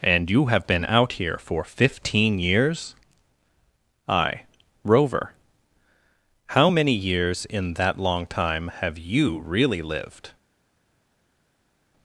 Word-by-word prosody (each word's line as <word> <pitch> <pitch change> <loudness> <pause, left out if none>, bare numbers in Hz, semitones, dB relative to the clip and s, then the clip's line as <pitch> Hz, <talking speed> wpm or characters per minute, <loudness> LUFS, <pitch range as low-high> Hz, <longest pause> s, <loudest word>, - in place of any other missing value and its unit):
"And 85 -2 +4
you 130 +8 +3
have 115 - +1
been 85 -2 0
out 120 +3 +3
here - - -4
for - - -6
fifteen 105 -2 +1
years?" 120 - 0 1.1
I - - 0 0.4
rover. 120 +6 +2 1.1
"How 180 - +5
many 155 -6 +3
years 90 -3 -2
in 95 -5 -5
that 90 +2 -1
long 90 -2 -2
time 85 -1 -3
have 85 -1 -6
you 85 - -1
really 90 - 0
lived?" 80 0 -9
95 Hz, 110 wpm, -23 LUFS, 85-120 Hz, 1.1 s, How